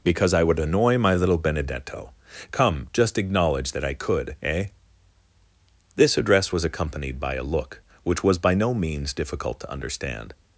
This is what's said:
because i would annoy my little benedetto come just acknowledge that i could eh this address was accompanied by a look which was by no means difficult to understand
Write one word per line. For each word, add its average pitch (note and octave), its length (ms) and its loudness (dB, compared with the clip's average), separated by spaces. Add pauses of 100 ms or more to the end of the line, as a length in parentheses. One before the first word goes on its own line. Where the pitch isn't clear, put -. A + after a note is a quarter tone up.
because F2+ 300 2
i E2+ 100 4
would E2 160 2
annoy G2+ 380 2
my G2+ 180 4
little F2+ 220 2
benedetto D2 720 -4 (400)
come E2 420 0
just A#2 240 2
acknowledge E2+ 560 0
that C#2+ 120 -4
i C#2 80 -4
could C2+ 480 -4
eh F2 260 -2 (1300)
this - 220 4
address G2 360 2
was E2 140 0
accompanied C#2+ 540 -4
by C2+ 160 -4
a B1+ 80 -6
look D2+ 400 -6 (260)
which F2 160 0
was F#2+ 140 4
by F#2 160 2
no A2 180 2
means D#2+ 400 -2
difficult C#2+ 480 -6
to - 100 -12
understand B1 600 -8 (240)